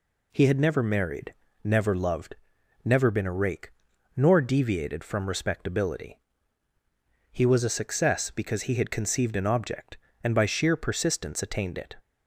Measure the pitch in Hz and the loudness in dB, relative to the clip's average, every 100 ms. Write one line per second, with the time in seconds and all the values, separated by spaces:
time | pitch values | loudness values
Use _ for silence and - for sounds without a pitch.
0 | _ _ _ - 135 135 156 151 113 104 | _ _ _ 2 4 6 2 2 2 0
1 | 87 71 - _ _ _ 104 110 107 92 | 0 -4 -10 _ _ _ 2 2 2 0
2 | 90 80 - - _ _ _ _ 110 131 | 0 -2 -6 -20 _ _ _ _ 0 4
3 | 127 104 95 90 101 82 - _ _ _ | 4 2 -2 0 -2 -2 -12 _ _ _
4 | _ - 147 185 123 135 120 90 73 80 | _ 2 4 4 4 0 2 -2 -2 -6
5 | - 107 95 90 - 85 90 92 95 65 | -6 -4 -2 -4 -4 -4 -4 -2 -2 -4
6 | - - _ _ _ _ _ _ _ _ | -12 -18 _ _ _ _ _ _ _ _
7 | _ _ _ - 123 127 117 - 107 - | _ _ _ 0 4 4 2 -4 -6 -2
8 | 160 95 - - 107 107 - 123 - - | 0 0 -4 -6 -4 -4 -2 -2 -2 -2
9 | 107 - 120 101 98 120 104 - _ - | -4 -2 0 0 0 0 -2 -10 _ -20
10 | _ _ 120 113 107 - 156 165 - - | _ _ 0 2 2 2 0 0 -2 -2
11 | - - 78 78 - - 95 - - - | -2 -2 -6 -8 -6 -4 -4 -6 -12 -18
12 | _ _ | _ _